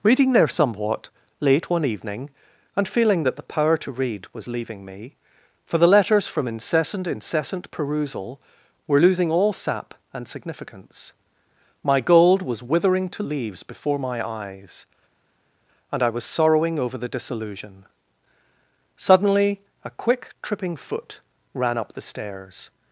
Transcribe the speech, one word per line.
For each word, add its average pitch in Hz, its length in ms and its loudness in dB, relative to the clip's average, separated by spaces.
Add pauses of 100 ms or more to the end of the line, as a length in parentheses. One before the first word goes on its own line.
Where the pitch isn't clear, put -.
Reading 254 300 4
there 185 140 6
somewhat 110 640 -2 (300)
late 143 300 2
one 170 160 0
evening, 110 440 -6 (460)
and 202 120 0
feeling 208 380 0
that 131 120 0
the - 80 -14
power 156 340 0
to 147 140 -8
read 117 420 -4
was 110 140 -10
leaving 113 400 -8
me, 98 280 -14 (540)
for 170 100 -2
the 170 100 6
letters 202 400 4
from 135 180 -4
incessant 160 640 -2
incessant 156 640 -4
perusal 139 680 -4 (460)
were 143 140 4
losing 175 340 4
all 190 220 2
sap - 420 -6 (180)
and 123 140 -10
significance: - 840 -14 (680)
my 139 200 2
gold 175 400 6
was 123 200 -4
withering 185 460 0
to - 160 -8
leaves 131 400 -6
before - 340 -4
my 127 240 -4
eyes, 101 640 -10 (1080)
and 135 100 -2
I 120 80 2
was 117 140 -4
sorrowing 160 560 2
over 123 180 -4
the 120 100 -6
disillusion, 104 760 -8 (1120)
suddenly 202 640 4 (260)
a 120 60 -8
quick - 380 -2 (120)
tripping 180 340 -4
foot - 440 -8 (340)
ran 120 240 0
up - 160 -6
the 131 80 -10
stairs. 98 680 -12 (200)